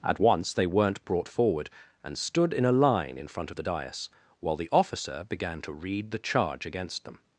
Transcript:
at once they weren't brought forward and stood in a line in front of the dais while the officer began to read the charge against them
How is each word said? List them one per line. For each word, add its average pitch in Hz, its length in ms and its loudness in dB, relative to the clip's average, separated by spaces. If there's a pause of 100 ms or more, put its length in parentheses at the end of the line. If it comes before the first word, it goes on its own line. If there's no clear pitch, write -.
at - 180 0
once 92 340 4
they 95 140 2
weren't 98 380 2
brought 87 220 0
forward 90 420 2 (340)
and 71 140 -8
stood 170 360 0
in 123 120 2
a 127 60 6
line 110 460 4
in 71 100 -10
front - 240 -8
of - 60 -12
the 78 80 -8
dais 78 480 -6 (320)
while 80 160 0
the 80 160 -6
officer 95 560 0
began 87 340 -6
to 78 100 -10
read 98 380 -6
the 113 80 -4
charge 87 480 0
against 90 380 -8
them - 140 -14 (200)